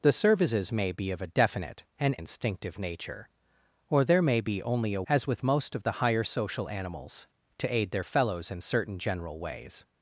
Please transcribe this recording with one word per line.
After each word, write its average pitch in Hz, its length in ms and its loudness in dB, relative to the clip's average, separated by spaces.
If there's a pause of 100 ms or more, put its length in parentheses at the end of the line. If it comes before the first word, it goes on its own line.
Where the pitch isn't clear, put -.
The 147 80 8
services 151 600 4
may 101 200 0
be 95 200 -2
of 92 100 -4
a 92 60 -4
definite 101 560 0 (160)
and 143 160 2
instinctive 98 640 -4
nature; 92 480 -8 (600)
or 139 160 4
there 175 160 6
may 135 180 4
be 101 240 -2
only 117 300 0
a 98 140 -2
as 143 200 2
with 127 160 -2
most 139 320 0
of 113 80 -6
the 113 180 0
higher 117 220 2
social 107 460 -4
animals, 90 580 -8 (320)
to 123 120 -2
aid 107 200 0
their 95 120 -2
fellows 104 480 0
in 90 120 -6
certain 104 360 -2
general 85 420 -4
ways. 117 440 -8 (180)